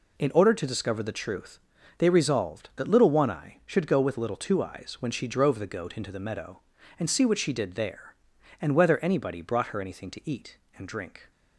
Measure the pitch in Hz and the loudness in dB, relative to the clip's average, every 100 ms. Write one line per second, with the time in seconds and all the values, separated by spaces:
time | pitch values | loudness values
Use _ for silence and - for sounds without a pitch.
0 | _ _ 143 156 202 220 135 123 123 110 | _ _ 2 6 6 4 -2 -4 -4 -4
1 | 107 - - 92 - - _ _ - _ | -4 -6 -6 -6 -8 -20 _ _ -20 _
2 | 170 175 143 131 85 82 - - 135 226 | 4 4 4 0 0 -8 -18 -10 2 6
3 | 202 151 131 92 - - - - 156 139 | 8 6 2 -2 -12 -20 -2 -2 2 2
4 | 135 120 113 95 - 185 90 - - - | 2 -2 -6 -6 0 0 0 -8 -16 -8
5 | 120 - 127 127 143 113 104 95 87 110 | -6 -4 -4 2 2 2 -6 -8 -10 -10
6 | 101 95 104 95 82 95 _ _ - - | -10 -8 -8 -8 -10 -16 _ _ -20 -8
7 | 165 - 254 208 - 120 98 95 104 - | -4 2 2 2 -2 -4 -4 -4 -6 -8
8 | - _ _ _ - - 151 139 175 151 | -20 _ _ _ -20 -6 0 4 4 4
9 | 170 175 98 85 82 117 120 107 95 - | 2 -2 -2 -10 -4 -2 -2 -6 -8 -10
10 | 95 - - 131 - - _ - 98 107 | -14 -12 -8 -8 -10 -20 _ -16 -10 -10
11 | 85 - - _ _ | -10 -16 -20 _ _